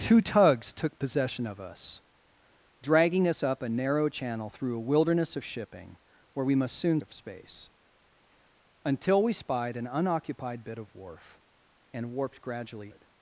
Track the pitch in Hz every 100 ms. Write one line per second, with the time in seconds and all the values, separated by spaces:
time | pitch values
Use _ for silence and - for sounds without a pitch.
0 | - 226 - 208 185 123 - - 156 _
1 | 135 147 131 - 113 98 92 87 - -
2 | _ _ _ _ _ _ _ _ 135 156
3 | 170 185 175 160 135 131 120 117 135 147
4 | 151 - 127 113 107 - 131 117 117 147
5 | 160 170 160 143 - 123 104 90 90 92
6 | _ _ _ - 131 135 131 - 175 156
7 | 104 - - 90 - - - _ _ _
8 | _ _ _ _ _ _ _ _ 147 135
9 | - 196 226 - - 127 120 117 120 139
10 | 185 165 - 143 127 120 110 113 107 95
11 | 95 80 - - _ _ _ _ _ 120
12 | 120 127 131 - - 120 117 113 104 101
13 | _ _